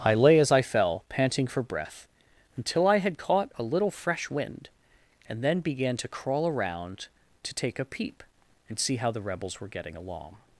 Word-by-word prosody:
I 110 0 +5
lay 145 +8 +9
as 145 -2 +5
I 135 -1 +8
fell, 80 -7 +1
panting 130 +1 +1
for 130 +2 -3
breath, 120 - -8 0.5
until 165 - +2
I 205 +1 +7
had 200 -6 -1
caught 190 +6 +1
a - - -4
little 175 - +1
fresh 170 -1 -3
wind - - -6 0.6
and 110 +2 -8
then 155 +6 +2
began 130 -6 -1
to - - -5
crawl 145 +5 -2
around 95 - -4 0.4
to - - -6
take - - -3
a - - -3
peep - - -8 0.5
and 110 - -11
see 130 +4 +2
how 120 -1 -1
the 110 -2 -7
rebels 95 -2 -7
were - - -11
getting 80 - -10
along. 90 0 -12
130 Hz, 195 wpm, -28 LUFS, 110-160 Hz, 0.6 s, lay